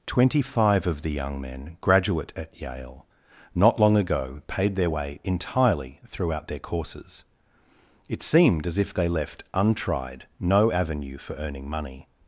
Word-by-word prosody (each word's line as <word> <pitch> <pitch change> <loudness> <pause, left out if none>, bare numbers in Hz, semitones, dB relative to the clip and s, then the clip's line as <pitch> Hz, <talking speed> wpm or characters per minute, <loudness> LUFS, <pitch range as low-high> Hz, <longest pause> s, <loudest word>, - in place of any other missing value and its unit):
Twenty 130 +4 +3
five 105 -6 +2
of 80 -4 -2
the 80 - -4
young 70 -1 -6
men 65 +5 -11
graduate 95 -4 +2
at - - -11
Yale 65 +1 -12 0.5
not 110 +6 +4
long 105 0 +5
ago 70 -8 -2
paid 100 +1 -1
their 90 -3 +1
way 75 -3 -5
entirely 90 - -1
throughout 80 -3 -5
their - - -7
courses. 85 -3 -6 0.8
It - - -1
seemed 100 - +7
as 85 +3 0
if 100 - 0
they 85 -2 0
left 80 -4 -4
untried 95 - -1
no 100 +5 +3
avenue 75 -6 -4
for - - -8
earning 70 -2 -8
money. 75 -3 -8
85 Hz, 150 wpm, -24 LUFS, 70-100 Hz, 0.8 s, seemed